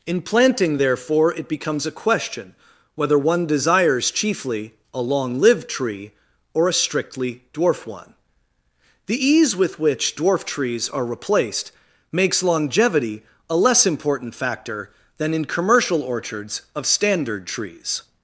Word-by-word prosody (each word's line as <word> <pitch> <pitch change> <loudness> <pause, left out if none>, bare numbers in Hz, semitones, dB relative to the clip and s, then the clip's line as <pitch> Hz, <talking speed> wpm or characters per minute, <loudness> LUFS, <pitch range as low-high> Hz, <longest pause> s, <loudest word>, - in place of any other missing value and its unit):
In 175 +1 -2
planting, 210 - +3
therefore, 140 +5 +2
it 160 - -9
becomes 155 0 -4
a 155 - -4
question 225 +1 -2 0.4
whether 150 -1 +2
one 170 +4 +1
desires 150 -2 +3
chiefly 120 - -3 0.2
a 130 - -4
long 130 0 -2
lived 235 0 +5
tree 105 -5 -6 0.4
or 165 +3 +2
a - - -2
strictly 125 -5 -1
dwarf 170 -3 0
one. 100 -6 -14 0.9
The 250 +6 -1
ease 295 - +5
with 185 -3 0
which 155 -3 0
dwarf 180 +4 +1
trees 120 -5 -3
are 130 -4 -4
replaced 120 -1 -2 0.4
makes 185 +1 +3
longevity 150 - +1 0.3
a 165 - 0
less 250 +2 +7
important 145 - -2
factor - - -6 0.3
than 155 0 -2
in 160 -1 -1
commercial 185 - +2
orchards 110 -4 -6
of 150 -2 -7
standard 140 - +1
trees. - - -6
155 Hz, 135 wpm, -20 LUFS, 125-180 Hz, 0.9 s, less